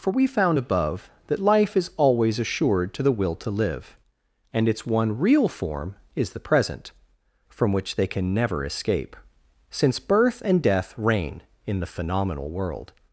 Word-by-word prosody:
For - - -1
we 260 +7 +3
found 195 - +2
above 90 - -1 0.2
that 150 - -2
life 210 0 +4
is 175 -3 +1
always 120 -6 +3
assured 100 -4 0
to 140 - -5
the 135 -3 +3
will 95 -4 -1
to 110 - -7
live, 100 - -3 0.6
and 115 0 +2
its 110 +2 -2
one 115 -1 0
real 235 - +5
form 80 +6 -7 0.2
is - - -2
the - - -10
present, - - 0 0.6
from 100 - 0
which 95 -1 -3
they 95 - +2
can 95 0 -3
never 110 -10 -1
escape, 70 - -3 0.5
since 130 -5 +1
birth 235 +4 +3
and 185 -4 +3
death 95 -4 +1
reign 110 - -1 0.2
in 100 -4 -2
the 85 -2 -8
phenomenal 85 -4 -3
world. 90 0 -7
110 Hz, 170 wpm, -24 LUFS, -, 0.6 s, real